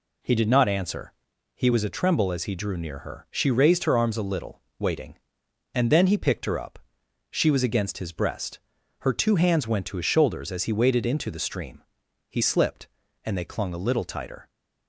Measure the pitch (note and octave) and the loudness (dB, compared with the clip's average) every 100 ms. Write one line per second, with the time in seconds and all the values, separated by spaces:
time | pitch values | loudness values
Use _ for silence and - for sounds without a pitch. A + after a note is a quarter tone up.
0 | _ _ - A#2 G#2+ C3 A#2 G2 F2+ C2+ | _ _ -2 2 4 4 4 0 -4 -8
1 | G1+ _ _ _ _ _ B2 A#2+ G2+ - | -12 _ _ _ _ _ 2 2 0 0
2 | F#3 D3+ F#2+ F2 - F2+ G#2 F2+ E2 C#2+ | 0 2 2 0 -4 -4 -4 -4 -4 -8
3 | - B1+ _ - C#3 A#2+ D3 F3 - A#2+ | -10 -14 _ -2 0 4 4 4 2 2
4 | A#2 A2 G2 F#2 A1+ - _ _ G2+ D2+ | 2 0 -2 -4 -6 -16 _ _ -2 -2
5 | C2 - _ _ _ _ _ B2+ A#2+ D#3 | -8 -16 _ _ _ _ _ -2 4 4
6 | F#3 G3+ - A#2+ - D#2+ A#1 - _ _ | 4 2 2 0 -2 -4 -6 -16 _ _
7 | _ _ _ - D#3 C#3 A#2+ A2 G2 - | _ _ _ 0 2 2 2 0 -2 -4
8 | F2 - G2+ - - - _ _ _ _ | -10 -2 -2 -2 -12 -14 _ _ _ _
9 | C3+ - - F#3+ F3 E3 A2 G#2+ F2+ F#2+ | -2 0 0 2 4 2 0 -2 -2 -6
10 | E2 D#3+ C#3 E2 - F#2 - G#2 B2 A#2+ | 0 2 2 0 -8 -6 -2 2 2 2
11 | A#2 D3+ - D#2+ - F#2 C#2+ - _ _ | 0 -4 -4 -6 -8 -8 -10 -14 _ _
12 | _ _ _ A#2+ - F3 A#2 - - _ | _ _ _ -4 0 2 0 -2 -20 _
13 | _ _ - F#2+ E2+ - F2+ F2 G2+ B2 | _ _ -4 -4 -4 -4 -2 -2 -2 -2
14 | - D2+ B1 G#1+ - _ _ _ | -2 -8 -8 -12 -18 _ _ _